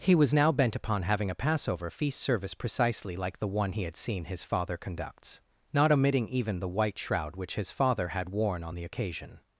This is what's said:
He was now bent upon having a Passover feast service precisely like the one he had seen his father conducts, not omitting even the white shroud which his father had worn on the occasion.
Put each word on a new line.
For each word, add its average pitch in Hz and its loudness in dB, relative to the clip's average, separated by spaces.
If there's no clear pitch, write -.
He 185 8
was 147 6
now 147 6
bent 123 2
upon 104 -2
having 101 2
a 90 -4
Passover 117 -2
feast - -2
service 98 0
precisely 117 -2
like 95 -4
the 107 -2
one 98 0
he 101 -2
had 85 -4
seen 92 -2
his 90 -6
father 90 -2
conducts, - -8
not 147 4
omitting 135 4
even 110 -2
the 92 -4
white 104 0
shroud 80 -2
which 95 -6
his 101 -4
father 117 0
had 92 -4
worn 98 0
on 82 -6
the 85 -6
occasion. 85 -6